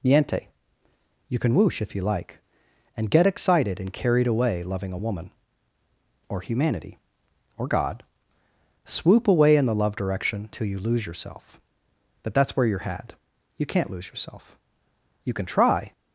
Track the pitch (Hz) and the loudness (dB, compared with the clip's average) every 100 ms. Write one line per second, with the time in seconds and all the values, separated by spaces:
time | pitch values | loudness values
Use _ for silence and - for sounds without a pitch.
0 | 127 143 147 92 - _ _ _ _ _ | 6 4 4 -4 -6 _ _ _ _ _
1 | _ _ _ 123 120 135 220 - 104 98 | _ _ _ -2 2 4 2 0 -6 -2
2 | 95 95 - - _ _ _ _ _ - | -2 -4 -6 -20 _ _ _ _ _ -6
3 | 110 160 190 - - 175 107 95 95 - | 2 4 4 2 2 2 2 -4 -6 -2
4 | 123 120 123 113 123 90 87 95 95 90 | 0 2 2 0 0 -2 -4 -4 -4 -4
5 | 110 90 82 _ _ _ _ _ _ _ | -4 -6 -10 _ _ _ _ _ _ _
6 | _ _ _ 98 - 117 156 92 - - | _ _ _ -8 -4 -2 0 -2 -6 -18
7 | _ _ _ _ _ - 131 95 71 120 | _ _ _ _ _ -10 -2 0 -2 -6
8 | - _ _ _ _ _ _ _ - - | -16 _ _ _ _ _ _ _ -10 0
9 | 165 233 214 170 151 151 127 107 104 101 | 4 4 4 6 6 6 4 2 0 -2
10 | 98 95 - 104 107 - 107 98 104 117 | -4 -2 -4 -6 -10 -6 -4 -2 -2 -2
11 | 95 80 - - _ - _ _ _ _ | -2 -10 -10 -14 _ -20 _ _ _ _
12 | _ _ - 135 135 - 120 95 101 87 | _ _ -2 2 2 2 0 0 -4 -8
13 | - - _ _ _ _ 147 190 - 90 | -12 -20 _ _ _ _ -2 -2 -2 -8
14 | - - - - - _ _ _ _ _ | -10 -12 -12 -14 -20 _ _ _ _ _
15 | _ _ - 110 92 - 240 87 - _ | _ _ -6 -4 -2 2 2 2 -4 _
16 | _ | _